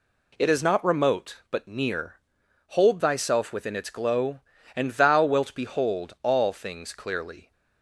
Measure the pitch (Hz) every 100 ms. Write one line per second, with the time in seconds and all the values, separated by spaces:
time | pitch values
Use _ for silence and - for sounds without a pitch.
0 | _ _ _ _ 143 151 165 196 185 160
1 | 143 - - - _ - - 110 131 87
2 | 80 - _ _ _ _ _ - 202 190
3 | 156 143 - 117 113 104 107 104 - -
4 | 117 120 131 139 _ _ - - 131 120
5 | 143 151 156 139 139 - 123 - 123 92
6 | 87 - 120 131 104 95 98 85 85 -
7 | 101 90 85 85 _ _ _ _